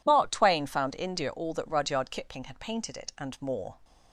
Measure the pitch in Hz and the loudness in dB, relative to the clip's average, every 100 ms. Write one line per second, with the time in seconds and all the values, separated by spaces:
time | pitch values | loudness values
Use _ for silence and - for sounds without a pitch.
0 | - 294 - - 208 160 143 147 135 - | 6 6 4 4 6 6 0 0 -2 -2
1 | 185 180 135 - 165 160 - 151 147 139 | -4 -2 -4 -2 -4 -2 0 0 2 -2
2 | 131 - - 135 127 - - 226 - - | -2 -6 -8 -12 -12 -12 -6 -6 -6 -10
3 | - - 139 - 135 123 101 - - - | -14 -8 -10 -6 -4 -4 -6 -12 -20 -20
4 | - | -20